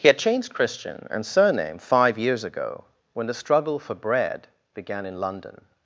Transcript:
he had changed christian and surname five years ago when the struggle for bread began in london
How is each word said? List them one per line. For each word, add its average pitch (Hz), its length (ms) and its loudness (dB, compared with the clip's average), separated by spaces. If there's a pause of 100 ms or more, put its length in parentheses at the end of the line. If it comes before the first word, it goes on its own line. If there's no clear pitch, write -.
he 156 60 6
had 139 100 8
changed 240 340 0
christian - 600 -4
and 110 120 -4
surname 107 540 2
five 123 400 4
years 113 260 0
ago 71 420 -8 (280)
when 113 140 -4
the 120 80 -4
struggle 151 420 0
for 147 160 -8
bread 107 540 -2 (260)
began 101 320 -8
in 92 140 -8
london 95 420 -8 (240)